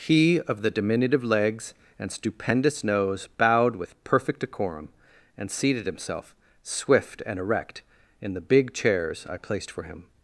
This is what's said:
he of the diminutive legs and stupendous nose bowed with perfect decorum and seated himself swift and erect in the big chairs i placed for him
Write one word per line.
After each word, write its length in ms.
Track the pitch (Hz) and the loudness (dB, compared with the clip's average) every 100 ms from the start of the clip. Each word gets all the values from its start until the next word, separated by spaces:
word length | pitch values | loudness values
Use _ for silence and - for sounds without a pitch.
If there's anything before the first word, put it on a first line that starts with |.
| - | 4
he 320 | 160 160 170 | 4 6 2
of 220 | - 107 | 0 -2
the 80 | 107 | -2
diminutive 520 | - 101 117 127 139 | 0 0 2 2 2
legs 520 | 120 110 107 113 - - _ - | 2 2 2 -2 -14 -18 _ -12
and 120 | 101 | -10
stupendous 720 | - 113 - - 123 139 - | -6 -6 -4 0 2 2 0
nose 460 | 107 101 98 98 - - | 0 0 0 -4 -10 2
bowed 380 | 113 117 120 | 4 4 2
with 280 | 107 87 _ | 0 -12 _
perfect 360 | - 131 - - | 0 0 0 -6
decorum 500 | - - 95 78 78 _ _ _ _ - | -8 -4 -6 -6 -14 _ _ _ _ -12
and 140 | 98 | -10
seated 340 | - 139 127 | -2 -2 0
himself 480 | 95 82 - 82 - _ _ _ | -4 -8 -8 -8 -10 _ _ _
swift 580 | - - - 127 - - | -10 -8 2 2 2 -12
and 140 | - 92 | -8 -6
erect 460 | 95 107 - - _ _ _ _ | -2 -4 -4 -20 _ _ _ _
in 140 | 107 | -8
the 80 | 90 | -8
big 320 | 85 135 127 | 4 4 4
chairs 540 | - 120 95 80 78 - | -2 0 0 -2 -8 -10
i 80 | 87 | -12
placed 340 | - 101 - | -6 -8 -6
for 120 | - | -14
him 220 | 82 85 85 _ | -14 -16 -18 _